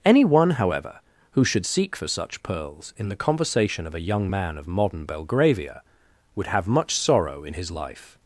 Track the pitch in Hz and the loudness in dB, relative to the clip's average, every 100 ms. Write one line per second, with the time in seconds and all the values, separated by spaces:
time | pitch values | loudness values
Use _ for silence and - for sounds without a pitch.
0 | 190 262 233 151 175 131 95 73 - - | 8 6 8 6 6 2 0 0 -6 -18
1 | _ _ _ - 131 107 90 - 190 - | _ _ _ 2 2 2 0 -2 -2 -4
2 | 78 - 85 - - 90 76 73 - - | -6 -6 -8 -10 -6 -6 -6 -12 -20 -8
3 | 101 104 - 156 160 120 107 - 80 82 | -8 -2 0 0 0 2 0 -2 -8 -6
4 | 82 104 95 98 87 76 76 92 104 80 | -2 -2 0 -2 -4 -6 -6 0 0 -2
5 | 73 78 78 123 160 110 71 - _ _ | -8 -10 -4 2 4 2 -4 -14 _ _
6 | _ _ _ - 95 101 92 139 - - | _ _ _ -8 -2 -2 0 0 0 -2
7 | - 123 78 69 73 90 85 80 69 - | 2 2 2 -6 -10 -10 -8 -8 -10 -12
8 | - _ | -20 _